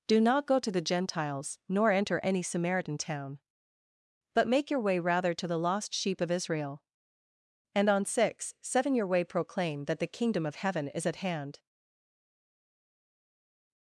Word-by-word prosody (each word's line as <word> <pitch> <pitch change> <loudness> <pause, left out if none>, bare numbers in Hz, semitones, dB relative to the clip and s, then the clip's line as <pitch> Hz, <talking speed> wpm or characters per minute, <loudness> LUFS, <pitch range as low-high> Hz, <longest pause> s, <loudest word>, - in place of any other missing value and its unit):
Do 220 0 +6
not 255 +6 +4
go 265 -1 +5
to 245 -3 -3
the 180 -3 0
Gentiles, 155 -5 -2
nor 210 +4 +4
enter 190 -3 +2
any 190 -1 +1
Samaritan 175 -2 -1
town, 145 -3 -6 0.9
but 230 0 +4
make 275 +5 +2
your 290 -3 +1
way 195 -6 +2
rather 175 0 +2
to 175 +2 -5
the 170 -1 -1
lost 185 +6 -1
sheep 190 -3 -1
of 175 0 0
Israel. 155 -5 -3 0.9
And 200 0 +4
on 200 -1 +4
six, - - 0
seven 260 +1 +1
your 220 -5 +1
way 180 -1 +3
proclaim 170 -4 -3
that 160 +1 -2
the 170 - -1
Kingdom 220 -3 -1
of 150 -1 -5
Heaven 180 -8 -2
is 170 +4 -5
at 170 -2 -1
hand. 155 -7 -5
180 Hz, 160 wpm, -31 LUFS, 160-205 Hz, 0.9 s, Do